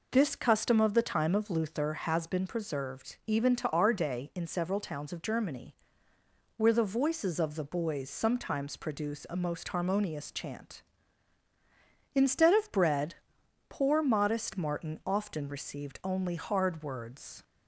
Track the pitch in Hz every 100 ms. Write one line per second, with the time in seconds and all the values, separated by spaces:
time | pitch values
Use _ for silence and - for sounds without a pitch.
0 | _ 254 285 - - 214 - 220 214 208
1 | 233 165 156 196 208 165 156 - 147 151
2 | - 165 160 185 185 226 202 143 135 131
3 | - - - 220 247 247 - 170 202 190
4 | 151 123 143 - 165 180 165 202 - 147
5 | 147 170 - 226 202 131 - _ _ _
6 | _ _ _ _ _ - 220 226 208 220
7 | 302 320 190 160 156 151 143 180 165 147
8 | 135 - 220 247 - 143 143 - - 143
9 | 147 147 - 185 175 170 - 180 175 202
10 | 196 151 - - 151 127 - - _ _
11 | _ _ _ _ _ _ _ _ _ _
12 | _ 269 269 - 330 415 - 196 170 143
13 | 151 - _ _ _ _ _ - 269 302
14 | 302 214 202 220 - - 156 147 156 156
15 | - 196 - 160 143 143 - 143 143 -
16 | 190 190 180 170 - 202 185 160 147 127
17 | 117 131 - - _ _